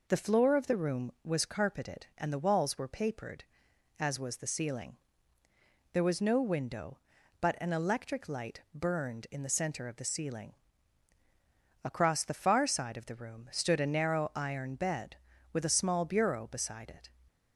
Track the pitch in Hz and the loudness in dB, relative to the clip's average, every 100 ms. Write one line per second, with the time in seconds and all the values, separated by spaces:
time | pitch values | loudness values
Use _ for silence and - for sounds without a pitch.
0 | _ 180 - 220 254 285 262 226 156 127 | _ 0 4 6 6 4 4 0 2 0
1 | 123 _ 160 160 - - 202 - - 87 | -4 _ -2 -2 -2 0 0 0 -10 -12
2 | - - 151 143 175 202 143 - 131 - | -16 -6 -4 0 4 4 4 -2 -6 -2
3 | 220 214 - - - _ _ _ _ - | -2 -2 -12 -12 -18 _ _ _ _ -4
4 | 151 131 127 - 131 - 156 123 71 - | -2 -2 -6 -6 -6 -2 -2 -4 -8 -16
5 | _ _ _ _ _ _ _ _ _ 180 | _ _ _ _ _ _ _ _ _ 2
6 | 175 175 208 247 247 165 123 113 - 139 | 4 4 4 4 4 0 0 -4 -8 -12
7 | _ _ _ _ 175 - 175 165 170 233 | _ _ _ _ 0 2 0 0 2 0
8 | - 262 - 135 117 - _ 151 175 175 | -2 -6 -4 -6 -6 -10 _ -4 -2 0
9 | 131 113 113 143 135 - 160 147 123 117 | -2 -6 -8 -8 -2 0 0 -2 -8 -6
10 | 131 - 147 113 104 - _ _ _ _ | -6 -4 -4 -6 -10 -16 _ _ _ _
11 | _ _ _ _ _ _ _ _ - - | _ _ _ _ _ _ _ _ -10 2
12 | 165 156 - 151 185 226 285 - 123 113 | 2 2 -4 0 4 4 2 0 -4 -8
13 | - 117 117 113 120 - - 160 143 151 | -10 -12 -12 -14 -10 -4 2 2 2 2
14 | 160 160 151 - 143 139 131 131 185 143 | 2 2 0 -2 -4 -4 -6 -2 -2 -2
15 | - - _ - - 165 156 - 185 175 | -6 -16 _ -20 -6 -2 2 2 2 2
16 | 165 196 220 120 113 - - 110 110 - | 2 2 2 0 -6 -6 -6 -8 -14 -16
17 | - _ _ _ _ | -20 _ _ _ _